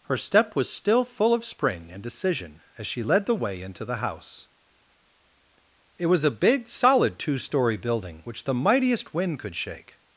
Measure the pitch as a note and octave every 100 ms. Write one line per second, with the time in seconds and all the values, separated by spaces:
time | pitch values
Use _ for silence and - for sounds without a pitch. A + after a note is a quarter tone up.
0 | - B2+ - G3+ A3+ C#3+ B2 - - A#3+
1 | A3+ - A3 A#3 A3+ - C3 F2 E2 F#2
2 | A2+ - F#3+ D#3 E2 D#2 _ - G#2+ -
3 | A2+ F#3 G3+ A3 A2 F#2 F#2+ F#2+ A2 A#2
4 | A2+ D#2+ - - - _ _ _ _ _
5 | _ _ _ _ _ _ _ _ _ -
6 | E3+ F3 D3 A2 F#3+ C4+ A3+ - B3 C4+
7 | B2 - - C3+ - C#3+ A#2+ G#2+ A#2 A#2
8 | F#2 D#2+ - A2+ - B2 D#3+ C4 B3+ A#3+
9 | - D#3 F#3 D3 G2+ F2 G2+ E2 - _
10 | _